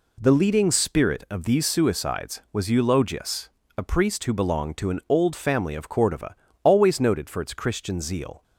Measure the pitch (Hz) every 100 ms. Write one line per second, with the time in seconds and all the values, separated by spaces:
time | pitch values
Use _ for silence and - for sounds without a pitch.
0 | _ - 117 139 196 214 196 - - 156
1 | 113 67 - 98 82 135 151 - 151 90
2 | 73 50 50 - _ 107 95 120 120 131
3 | 123 71 - - - _ _ - 95 175
4 | 208 - - 104 92 80 76 78 98 92
5 | _ 151 175 156 147 135 85 76 - -
6 | 113 76 50 - _ _ 151 202 202 170
7 | 123 85 71 95 78 - 123 - - 90
8 | 78 90 50 50 _